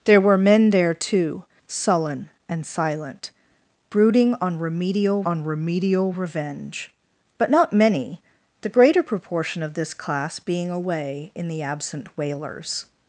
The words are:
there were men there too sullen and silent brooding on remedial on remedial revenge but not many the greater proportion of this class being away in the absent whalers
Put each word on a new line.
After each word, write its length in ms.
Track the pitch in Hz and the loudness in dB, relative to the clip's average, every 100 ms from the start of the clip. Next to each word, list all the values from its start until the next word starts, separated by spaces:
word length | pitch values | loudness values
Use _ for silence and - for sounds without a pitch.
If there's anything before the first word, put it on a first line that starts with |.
there 160 | - 208 | 6 6
were 160 | 196 190 | 6 4
men 340 | 196 214 220 | 6 6 6
there 240 | 196 175 | 4 2
too 480 | 160 - 196 160 180 - _ _ | -2 -2 0 0 -4 -14 _ _
sullen 640 | - - 175 156 135 143 _ - | -4 0 0 0 -6 -10 _ -8
and 160 | 170 | -8
silent 640 | 147 - 160 151 147 - - _ _ _ _ _ _ | -6 -4 -4 -4 -10 -14 -18 _ _ _ _ _ _
brooding 440 | 208 220 233 240 240 | 2 4 6 2 0
on 160 | 180 165 | -4 -4
remedial 680 | 165 165 180 196 202 202 185 | -4 -2 -2 0 0 0 -2
on 160 | 165 | -2
remedial 720 | 151 156 160 180 190 185 190 | -4 -4 -2 -2 0 0 0
revenge 800 | 185 180 160 147 143 143 - - _ _ _ _ _ | -4 -6 -6 -8 -10 -12 -12 -16 _ _ _ _ _
but 140 | 240 | 2
not 200 | 302 339 | 4 4
many 480 | 208 220 170 113 - _ _ _ _ | 4 4 2 -4 -12 _ _ _ _
the 80 | 208 | 0
greater 340 | 247 254 349 | 6 6 6
proportion 580 | - 190 - 170 156 170 | 0 -6 -4 -4 -4 -6
of 120 | 156 | -6
this 200 | 156 156 | -4 -6
class 460 | - - 143 151 - | -6 -6 -4 -4 -8
being 320 | - 175 175 | -6 -4 -4
away 580 | 175 180 165 143 143 156 - | -6 -4 -4 -6 -8 -12 -8
in 120 | 170 | -6
the 140 | 160 | -6
absent 560 | 143 147 - 151 - - | -6 -6 -8 -10 -10 -6
whalers 680 | 147 143 151 - 165 - - _ | -6 -6 -8 -12 -10 -10 -12 _